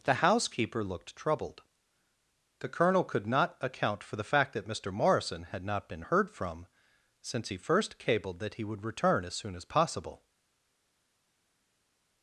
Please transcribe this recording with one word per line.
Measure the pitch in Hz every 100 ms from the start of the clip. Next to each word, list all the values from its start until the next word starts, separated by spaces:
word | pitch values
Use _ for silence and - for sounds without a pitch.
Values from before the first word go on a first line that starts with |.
The | -
housekeeper | 127 165 226 - - 107 113
looked | 101 87 -
troubled. | - 156 151 90 - _ _ _ _ _ _ _ _ _ _
The | 127
Colonel | - 175 190
could | 151 123 104
not | 135 170 -
account | - - 123 104
for | -
the | 104
fact | 107 147 139
that | 113 101
Mister | 107 101
Morrison | 98 165 143 - 82
had | 85 95
not | 95 101 -
been | 80
heard | 82 175 196
from | - 90 85 87 _ _ _ _ _
since | - 120 -
he | 95
first | - 175 220 -
cabled | - 110 98 87
that | 107
he | -
would | 104 107
return | 110 - 185 139
as | 90
soon | - 107
as | 90
possible. | - 147 170 - 82 - _ _ _ _ _ _ _ _ _ _ _ _ _ _ _ _ _ _ _ _